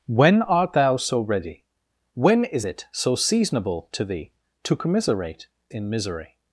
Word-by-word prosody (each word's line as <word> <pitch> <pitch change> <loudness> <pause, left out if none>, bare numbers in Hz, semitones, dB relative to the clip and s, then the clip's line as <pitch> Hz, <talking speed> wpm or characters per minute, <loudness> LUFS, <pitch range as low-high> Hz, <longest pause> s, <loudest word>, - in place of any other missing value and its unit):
When 145 - +6
art 180 -4 +1
thou 135 -3 +4
so 125 -1 -1
ready, 100 -7 -5 0.5
when 210 - +4
is 245 - -4
it 445 0 -8
so 125 - 0
seasonable 125 - 0
to 105 - -4
thee, 95 -6 -9 0.3
to - - 0
commiserate, 165 - -2 0.2
in 105 -2 -9
misery? 90 -7 -6
125 Hz, 145 wpm, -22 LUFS, -, 0.5 s, When